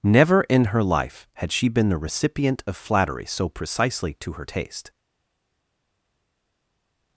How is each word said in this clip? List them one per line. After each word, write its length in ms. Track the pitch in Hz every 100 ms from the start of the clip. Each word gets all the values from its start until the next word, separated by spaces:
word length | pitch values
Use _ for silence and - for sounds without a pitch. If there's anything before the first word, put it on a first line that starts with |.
Never 380 | 104 113 160 190 -
in 160 | 127
her 180 | 113 113
life 440 | 101 80 64 - -
had 180 | - 85
she 180 | - 127
been 200 | 117 107
the 80 | 82
recipient 640 | 78 - 151 - 139 131
of 100 | -
flattery 520 | 92 - 101 92 64 -
so 200 | - 90
precisely 680 | - 80 - 123 - 85
to 160 | - -
her 120 | 78
taste. 500 | 71 92 - - - _ _ _ _ _ _ _ _ _ _ _ _ _ _ _ _ _ _ _ _ _ _